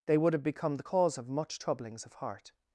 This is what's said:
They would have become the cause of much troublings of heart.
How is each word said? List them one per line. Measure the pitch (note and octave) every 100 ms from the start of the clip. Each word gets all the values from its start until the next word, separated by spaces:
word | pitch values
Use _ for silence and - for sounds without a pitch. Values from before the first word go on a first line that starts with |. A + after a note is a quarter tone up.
They | - D3+
would | E3
have | D#3+
become | C#3+ D3+ D#3+
the | C#3
cause | - F#3 F3 C#3
of | A#2+
much | C#3 D#3 -
troublings | - B2+ A#2 A2+ A#2+
of |
heart. | - B2+ G2 - _ _